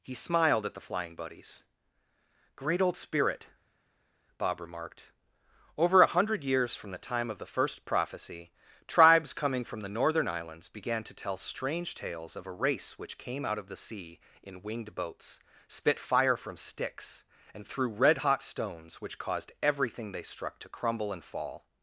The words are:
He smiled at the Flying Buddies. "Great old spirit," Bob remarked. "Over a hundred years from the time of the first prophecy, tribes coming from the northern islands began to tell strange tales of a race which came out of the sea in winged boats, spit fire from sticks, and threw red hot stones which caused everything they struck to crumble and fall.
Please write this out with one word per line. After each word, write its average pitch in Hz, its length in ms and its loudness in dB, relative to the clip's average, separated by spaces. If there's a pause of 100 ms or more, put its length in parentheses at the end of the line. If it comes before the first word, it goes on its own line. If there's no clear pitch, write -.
He 127 120 -8
smiled 156 500 4
at 101 80 -2
the 95 80 -10
Flying 87 340 -4
Buddies. 85 500 -10 (880)
"Great 165 260 0
old 185 160 4
spirit," - 540 0 (880)
Bob 90 240 2
remarked. 85 500 -10 (680)
"Over 175 240 8
a 156 120 8
hundred 190 320 2
years 131 320 2
from 101 140 -10
the 92 140 -8
time 120 240 -2
of 101 100 -6
the - 120 -10
first - 340 -2
prophecy, 85 680 -2 (340)
tribes 160 460 8
coming 131 320 0
from 110 160 -8
the 98 80 -6
northern 135 400 2
islands 85 400 -6
began 113 340 -4
to 107 100 -12
tell 98 220 -4
strange 160 580 -4
tales 85 440 -8
of 92 100 -8
a 92 60 -8
race 113 440 -2
which - 200 -10
came 135 280 -6
out 107 140 -2
of 95 80 -10
the 95 100 -8
sea 87 440 -10 (220)
in 92 200 -12
winged 107 320 -6
boats, - 460 -8 (260)
spit - 320 0
fire 131 380 2
from 92 180 -10
sticks, - 680 -8 (280)
and 104 140 -12
threw 127 220 -2
red 123 300 6
hot 139 260 2
stones 85 580 -8
which - 180 -8
caused 87 340 -4 (100)
everything 127 500 0
they 90 100 -6
struck - 360 -8
to - 100 -14
crumble 107 440 -2
and 87 120 -8
fall. 76 420 -8 (160)